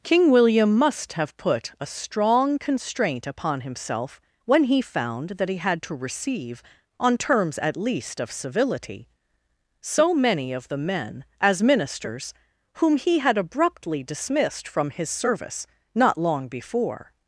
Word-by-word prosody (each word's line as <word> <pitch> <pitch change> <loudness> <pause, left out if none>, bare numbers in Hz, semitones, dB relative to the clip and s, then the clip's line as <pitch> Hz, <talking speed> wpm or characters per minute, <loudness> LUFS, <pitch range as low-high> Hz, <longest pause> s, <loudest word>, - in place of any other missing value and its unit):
King 335 -2 +6
William 225 -3 +6
must 290 +4 +2
have - - -4
put - - -2
a - - -7
strong 245 +7 +1
constraint 235 - -2
upon 140 0 -4
himself 125 -1 -7 0.3
when 280 +6 +6
he 270 0 +3
found 120 - -5
that 190 -1 -3
he 190 - -3
had 180 -3 -1
to 165 - -7
receive, 130 - -6 0.4
on 245 0 +4
terms 185 -8 +1
at 155 +1 -1
least 235 +9 -4
of - - -6
civility, - - -3 0.7
so 315 +4 +3
many 210 - +1
of 125 -1 -8
the 140 - -5
men, 155 -4 -5 0.2
as 200 -1 +4
ministers, 280 +5 0 0.4
whom 320 -2 +4
he 335 +4 +2
had 250 -6 +3
abruptly 200 - -1
dismissed 265 - -2
from 150 -3 -2
his 165 -2 -6
service 245 0 -2 0.3
not 250 -3 +4
long 160 -5 -1
before. 180 - -5
205 Hz, 145 wpm, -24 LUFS, -, 0.7 s, King